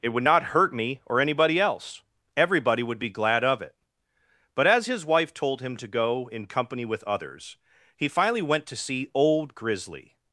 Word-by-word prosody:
It 115 - -1
would 120 +1 -2
not 165 +7 +6
hurt 190 -2 +3
me 125 +3 -4
or - - 0
anybody 160 +4 +3
else. 205 +1 -1 0.3
Everybody 115 +1 +3
would 120 -1 -6
be 120 - -4
glad 110 +3 +1
of 135 +1 +2
it." - - -14 0.8
But - - +4
as 235 -1 +5
his 250 -9 -4
wife 165 0 +2
told 135 -5 -3
him 125 -1 -8
to 120 - -12
go 120 +3 -2
in 110 -3 -10
company 125 +2 -4
with 110 -1 -5
others, 100 0 -7 0.4
he 145 - -1
finally 190 +10 +1
went 155 -2 0
to - - -11
see 135 0 -5
Old 150 +1 +2
Grizzly. 110 -5 -7
130 Hz, 190 wpm, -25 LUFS, 115-160 Hz, 0.8 s, not